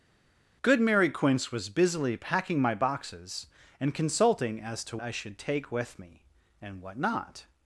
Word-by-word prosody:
Good 270 -3 +6
Mary 205 -5 +6
Quince 135 -4 +1
was 115 -3 -5
busily 150 - +2
packing 185 -3 -1
my 120 -3 +3
boxes, 100 -7 -4 0.3
and 140 +1 -1
consulting 155 - +2
as 115 +1 -7
to 115 - -8
I 120 0 -7
should 105 -3 -8
take 145 -3 -4
with 120 -3 -5
me, 85 -4 -20 0.4
and 100 -3 -13
what 95 +1 -14
not. - - -3
125 Hz, 155 wpm, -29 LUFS, 110-160 Hz, 0.4 s, Good